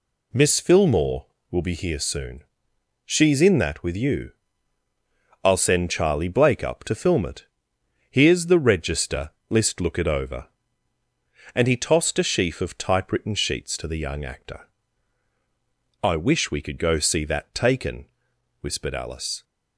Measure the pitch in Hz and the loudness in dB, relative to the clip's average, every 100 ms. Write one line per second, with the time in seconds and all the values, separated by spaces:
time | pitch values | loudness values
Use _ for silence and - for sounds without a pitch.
0 | _ _ _ 117 147 - - 180 190 95 | _ _ _ 0 2 2 4 6 6 4
1 | 69 64 - _ _ 87 87 82 90 73 | 0 -4 -10 _ _ -4 -2 -4 -4 -4
2 | - 73 64 62 _ _ _ _ _ _ | -6 -6 -10 -14 _ _ _ _ _ _
3 | - - 156 139 185 165 78 73 87 92 | -8 2 2 4 4 4 0 -4 -6 -4
4 | 139 85 60 _ _ _ _ _ _ _ | -4 -4 -6 _ _ _ _ _ _ _
5 | _ _ _ _ 95 95 - 90 87 - | _ _ _ _ 2 2 2 2 0 -2
6 | 78 76 90 104 151 110 64 62 - 110 | -2 -2 -2 2 2 2 -6 -8 -8 -2
7 | 180 160 71 - _ _ _ _ _ _ | 2 0 -2 -10 _ _ _ _ _ _
8 | _ - 151 180 170 180 123 92 - 80 | _ 4 6 4 4 4 4 2 0 -4
9 | - 73 71 _ _ 113 107 - 85 - | -4 -6 -6 _ _ 0 0 -2 -4 -2
10 | 85 71 67 62 - _ _ _ _ _ | -2 -2 -4 -10 -14 _ _ _ _ _
11 | _ _ _ _ - - 123 120 - 160 | _ _ _ _ -6 0 2 0 2 2
12 | - - 185 - 90 - 92 - - 92 | 2 -2 -2 0 -2 -2 -8 -6 -2 -2
13 | - - 110 104 - 67 - - 78 80 | 0 -4 -2 -4 -4 -4 -6 -8 -6 -6
14 | 71 73 69 - - - - _ _ _ | -6 -6 -8 -12 -16 -18 -18 _ _ _
15 | _ _ _ _ _ _ _ _ _ _ | _ _ _ _ _ _ _ _ _ _
16 | 101 82 95 160 - 73 - 69 82 80 | 0 0 0 0 0 -4 -6 -2 0 0
17 | - 85 76 73 - - 120 131 - 62 | 0 -2 -2 -6 -6 -2 0 0 -4 -10
18 | 67 _ _ _ _ _ 73 - 73 64 | -16 _ _ _ _ _ -8 -6 -6 -8
19 | 60 62 - - _ _ _ | -10 -10 -10 -12 _ _ _